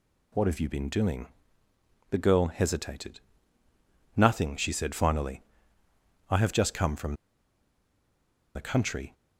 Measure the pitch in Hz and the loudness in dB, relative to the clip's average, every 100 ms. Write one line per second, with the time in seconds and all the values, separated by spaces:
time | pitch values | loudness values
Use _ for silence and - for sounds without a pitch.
0 | _ _ _ - 98 82 78 71 69 - | _ _ _ 0 0 0 -2 -2 -2 0
1 | 104 65 - _ _ _ _ _ _ _ | 0 -2 -10 _ _ _ _ _ _ _
2 | _ 98 95 92 85 - 87 78 - 69 | _ 0 4 4 2 0 0 0 -6 -12
3 | - - _ _ _ _ _ _ _ _ | -14 -18 _ _ _ _ _ _ _ _
4 | _ - 107 - 76 73 - 87 76 - | _ 4 4 4 -4 -4 -6 -4 -6 0
5 | 82 78 69 65 _ _ _ _ _ _ | 2 2 -4 -8 _ _ _ _ _ _
6 | _ _ _ 95 107 - 98 - 85 73 | _ _ _ 2 2 2 0 0 -2 -2
7 | 78 73 _ _ _ _ _ _ _ _ | -6 -8 _ _ _ _ _ _ _ _
8 | _ _ _ _ _ - - 131 110 71 | _ _ _ _ _ -14 -2 -2 -2 -6
9 | 67 _ _ | -10 _ _